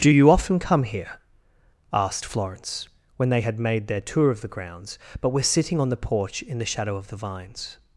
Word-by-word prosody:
"Do 145 - +8
you 145 0 +10
often 185 +1 +4
come 170 -6 +2
here?" 105 -6 -8 0.7
asked - - 0
Florence, 95 -1 -6 0.3
when 130 -1 +1
they 120 -1 +3
had 115 -1 -2
made 115 -2 -1
their 100 - -2
tour 145 +8 +2
of 110 -4 -3
the - - -8
grounds 95 +2 -11 0.2
but 130 - +2
were 140 +1 0
sitting 160 +4 +3
on 135 -2 +1
the 125 - -1
porch 100 -4 -3
in 125 -5 -8
the 115 - -4
shadow 105 -1 -2
of 100 +1 -10
the 110 - -12
vines. 100 +3 -10
115 Hz, 210 wpm, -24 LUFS, 100-140 Hz, 0.7 s, you